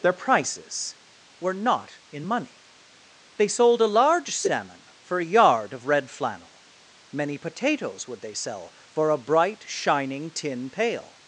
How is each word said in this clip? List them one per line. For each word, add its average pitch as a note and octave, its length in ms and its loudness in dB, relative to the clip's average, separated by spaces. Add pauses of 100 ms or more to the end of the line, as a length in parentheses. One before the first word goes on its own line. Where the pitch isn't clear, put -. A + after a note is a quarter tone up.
Their F3+ 120 4
prices - 800 -2 (440)
were F#3 140 -2
not F#3+ 460 -2 (120)
in D3 160 -10
money. G3+ 400 -6 (720)
They G#3 100 4
sold A#3+ 340 4
a A3+ 60 4
large C#4 460 4
salmon A2 520 -4 (160)
for F3+ 180 -4
a F3 60 -2
yard D#3 480 4
of B2 140 -10
red C#3+ 220 2
flannel; G#2 560 -8 (460)
many C#3+ 260 -6
potatoes F#3 680 -6
would A#2 140 -12
they G#2+ 120 -12
sell G2+ 400 -10 (160)
for D#3 200 0
a D3+ 80 2
bright, D#3+ 500 0
shining C#3+ 640 -2
tin C3 380 -8
pail. G3+ 480 -6 (120)